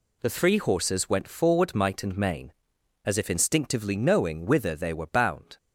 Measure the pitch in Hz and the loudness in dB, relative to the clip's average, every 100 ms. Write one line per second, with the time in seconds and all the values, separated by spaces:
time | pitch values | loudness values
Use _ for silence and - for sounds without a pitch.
0 | _ _ 123 - 175 208 - 92 - 92 | _ _ -4 2 2 4 2 0 0 -2
1 | - 98 - - 165 170 180 107 98 98 | 0 -2 -2 0 2 4 2 2 0 0
2 | 101 92 98 82 - _ _ _ _ _ | -6 -2 -2 -2 -10 _ _ _ _ _
3 | - 104 - 87 - 160 135 127 104 101 | -2 -2 -2 -2 2 0 0 -4 -2 0
4 | 135 202 90 78 87 147 98 76 85 80 | 2 2 0 -4 0 0 0 -4 -4 -4
5 | 80 120 113 76 _ - _ | -2 0 0 -2 _ -20 _